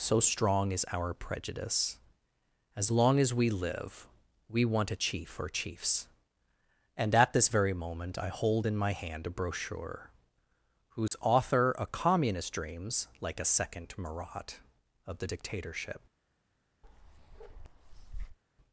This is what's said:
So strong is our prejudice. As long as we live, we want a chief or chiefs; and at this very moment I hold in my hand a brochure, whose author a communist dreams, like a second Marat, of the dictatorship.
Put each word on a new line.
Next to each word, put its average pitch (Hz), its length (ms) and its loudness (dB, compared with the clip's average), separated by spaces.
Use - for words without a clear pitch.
So 113 160 4
strong 98 520 4
is 92 200 0
our 87 220 -2
prejudice. - 840 -4
As 101 140 -2
long 120 300 6
as 127 160 2
we 120 160 4
live, 90 560 -4
we 120 160 4
want 110 240 2
a 101 60 -2
chief - 440 -4
or - 80 -2
chiefs; - 600 -4
and 107 160 2
at 120 200 8
this 123 160 4
very 98 260 4
moment 85 420 -6
I 95 120 -4
hold 110 380 2
in 107 120 0
my 101 160 0
hand 82 320 -8
a 87 40 -4
brochure, 87 800 -6
whose 110 240 -2
author 123 580 4
a 107 80 -4
communist 139 680 0
dreams, 85 540 -6
like - 200 -6
a 85 120 -2
second - 460 -4
Marat, 82 640 -10
of 92 120 -8
the - 100 -6
dictatorship. - 760 -8